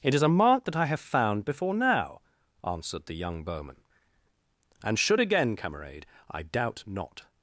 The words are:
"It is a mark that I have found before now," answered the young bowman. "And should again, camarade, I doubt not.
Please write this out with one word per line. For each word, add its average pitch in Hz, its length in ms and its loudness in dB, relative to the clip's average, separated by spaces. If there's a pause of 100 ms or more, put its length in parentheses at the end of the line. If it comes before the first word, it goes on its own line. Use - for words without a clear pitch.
"It 135 120 2
is 147 100 4
a 151 60 6
mark 233 360 6
that 170 100 -6
I 165 100 2
have 151 140 -2
found 107 460 0
before 180 280 -2
now," 208 480 0 (420)
answered 85 420 -6
the - 80 -10
young 85 300 -6
bowman. 78 340 -10 (1040)
"And 107 140 0
should 220 240 2
again, 180 360 2
camarade, 73 500 -12 (260)
I 80 120 -8
doubt 120 440 -4
not. 95 360 -8 (200)